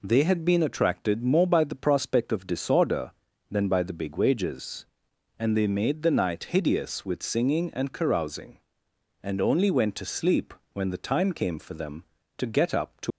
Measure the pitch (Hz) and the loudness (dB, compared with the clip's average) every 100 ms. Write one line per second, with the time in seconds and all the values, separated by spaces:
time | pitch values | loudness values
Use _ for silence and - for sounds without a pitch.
0 | 95 120 160 180 165 175 151 - 95 90 | 4 2 4 2 2 2 2 2 0 2
1 | 110 107 123 156 180 170 151 139 - 143 | -2 0 2 2 4 4 2 0 2 2
2 | - 127 - 101 95 87 - 139 151 76 | 2 0 2 -4 -2 -6 2 2 4 0
3 | 62 _ _ _ _ 104 101 92 90 82 | -4 _ _ _ _ -2 2 2 0 -4
4 | 80 80 113 123 87 65 - - - _ | -6 0 0 2 -2 -6 -12 -14 -16 _
5 | _ _ _ _ 113 107 104 98 113 156 | _ _ _ _ 0 2 2 0 0 0
6 | 160 131 90 85 - - 165 87 69 - | 0 2 0 -4 -2 0 2 0 -2 -10
7 | 95 87 - 117 127 156 175 - 135 - | -6 -6 -2 -2 0 0 -2 -4 -6 -4
8 | 160 90 78 - - - _ _ _ _ | 0 0 -2 -8 -14 -20 _ _ _ _
9 | _ _ 95 98 101 151 202 147 107 - | _ _ -4 0 2 2 2 2 0 -2
10 | 92 - 175 147 - - _ 101 95 90 | -10 -2 0 0 -2 -20 _ -4 -2 -4
11 | - 143 196 - 95 80 - 80 76 76 | -2 0 0 -2 -4 -4 -8 -8 -8 -8
12 | - _ _ - 120 120 175 87 76 _ | -16 _ _ -6 -2 0 0 -2 -4 _
13 | - | -8